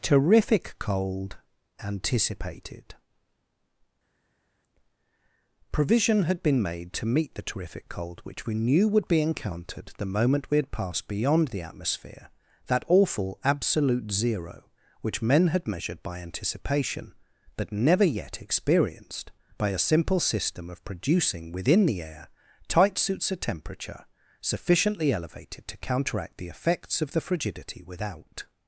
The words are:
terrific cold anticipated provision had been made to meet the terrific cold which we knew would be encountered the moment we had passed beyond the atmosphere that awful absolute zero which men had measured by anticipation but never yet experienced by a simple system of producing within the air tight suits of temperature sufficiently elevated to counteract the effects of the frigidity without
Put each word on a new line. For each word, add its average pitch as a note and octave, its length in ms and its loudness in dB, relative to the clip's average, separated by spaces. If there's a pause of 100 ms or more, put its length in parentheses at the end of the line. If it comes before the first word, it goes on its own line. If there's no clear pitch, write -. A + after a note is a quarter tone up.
terrific D3 760 4
cold F#2+ 580 -2 (420)
anticipated - 1160 -4 (2750)
provision G#3 520 4
had F3 180 0
been C3+ 200 4
made F2 320 -4
to - 120 -6
meet C3+ 300 0
the - 60 -6
terrific - 480 -10
cold F2 340 -8
which - 220 -12
we A2 80 -2
knew C3 340 4
would G#3 200 2
be D#3+ 120 4
encountered F2+ 760 -4
the G2+ 80 -4
moment A#2+ 440 2
we D3 60 2
had D3 160 0
passed F2+ 340 -6
beyond C3 440 2
the G2 120 -4
atmosphere - 680 -10 (380)
that B2+ 200 2
awful C3+ 560 4
absolute C#3 680 0
zero G2+ 600 -4 (320)
which - 200 -4
men D3 260 6
had D#3+ 200 0
measured F2 340 -6
by F2+ 180 -8
anticipation A#2+ 960 -4 (440)
but G2+ 140 -4
never D#3 340 4
yet G#2+ 360 -4
experienced - 880 -2 (260)
by G#2 120 2
a F#2+ 80 -2
simple E3 400 2
system F2+ 520 -2
of - 160 -14
producing F2+ 680 -2
within B2 320 4
the G2+ 180 0
air D#2 280 -14 (400)
tight G3 280 6
suits - 320 -4
of F#3 120 -4
temperature - 640 -6 (340)
sufficiently E3+ 720 2
elevated E2+ 560 -8
to - 100 -12
counteract B2+ 600 -2
the F2+ 100 -8
effects - 540 -2
of D3 100 -4
the D#3+ 100 0
frigidity - 640 -6
without F2 640 -10 (220)